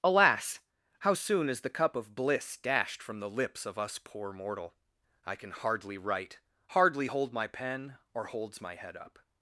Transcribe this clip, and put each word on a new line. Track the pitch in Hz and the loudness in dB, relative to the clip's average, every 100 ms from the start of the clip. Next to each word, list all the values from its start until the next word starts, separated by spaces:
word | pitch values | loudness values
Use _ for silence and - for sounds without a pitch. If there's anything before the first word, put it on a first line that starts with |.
Alas! | 185 190 185 107 - - _ _ _ _ | 6 8 8 6 -2 -10 _ _ _ _
how | 202 | 2
soon | 185 - 196 147 | 2 2 2 2
is | 123 | -2
the | 131 | -4
cup | - 160 | 0 0
of | 123 110 | 0 -6
bliss | 107 131 143 - - | -2 2 2 0 -6
dashed | 123 131 98 - | 0 2 0 -4
from | - 107 | -10 -8
the | 101 | -4
lips | 110 127 - | -2 -2 -4
of | 107 98 | -8 -4
us | 104 - | -6 -6
poor | - 104 101 | -12 -8 -8
mortal. | 95 98 98 85 _ _ _ _ _ | -6 -6 -6 -8 _ _ _ _ _
I | - | -8
can | 98 104 | -8 -8
hardly | - 113 110 98 98 | -2 0 0 -2 -6
write, | 98 95 - - _ _ _ | -2 -2 -2 -16 _ _ _
hardly | 185 185 139 131 | 6 6 6 0
hold | 139 135 | 0 0
my | 117 110 | -2 -4
pen, | - 127 131 135 127 _ | -4 -6 -6 -8 -16 _
or | 117 107 | -8 -6
holds | 113 110 - | -6 -6 -8
my | 92 | -12
head | 87 90 85 | -10 -12 -12
up. | 85 - _ _ | -16 -18 _ _